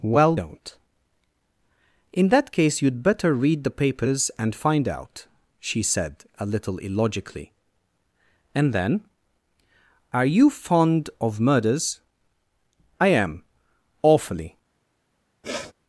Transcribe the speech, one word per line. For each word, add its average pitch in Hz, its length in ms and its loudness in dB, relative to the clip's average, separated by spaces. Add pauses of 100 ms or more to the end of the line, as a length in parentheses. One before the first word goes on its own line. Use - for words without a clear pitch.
"Well, 147 340 4
don't." - 460 -8 (1300)
"In 185 180 2
that 277 220 2
case 156 300 0
you'd 127 220 0
better 180 300 0
read 143 300 0
the - 60 -2
papers 135 680 -2
and 110 160 -2
find 151 340 0
out," 69 380 -10 (340)
she - 220 -6
said, 80 420 -4 (140)
a 104 80 -6
little 101 320 -4
illogically. 101 760 -6 (1000)
And 143 200 0
then: 104 300 0 (1080)
"Are 127 120 0
you 226 240 4
fond 165 600 0 (100)
of 110 200 -2
murders? 123 600 0 (1000)
I 185 80 4
am, 98 360 0 (580)
awfully." 101 560 2 (1300)